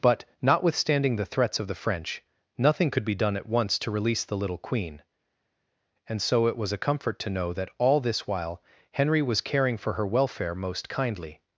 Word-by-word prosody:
But, 120 -2 +4 0.2
notwithstanding 140 - +3
the 105 - -1
threats 125 +3 +1
of 110 - -4
the 95 - -4
French, 90 -8 -3 0.3
nothing 150 +6 +4
could 120 - -1
be 105 - 0
done 105 -1 +1
at 100 - -8
once 110 -7 +2
to 110 - -3
release 110 +2 0
the 105 - -4
little 95 -3 -3
Queen, 85 -12 -5 1.0
and 110 -2 -4
so 115 +2 +3
it 115 - +1
was 105 -3 -2
a - - -1
comfort 140 -1 -1
to 105 - -3
know 90 -2 -2
that 95 0 -5
all 135 +4 +5
this 120 -3 -1
while 85 -4 -4 0.3
Henry 150 +2 +3
was 120 -6 +2
caring 135 -4 +1
for 105 - -3
her 105 -2 -1
welfare 120 -6 0
most 95 0 -5
kindly." 90 - -4
110 Hz, 195 wpm, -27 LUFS, 95-130 Hz, 1.0 s, all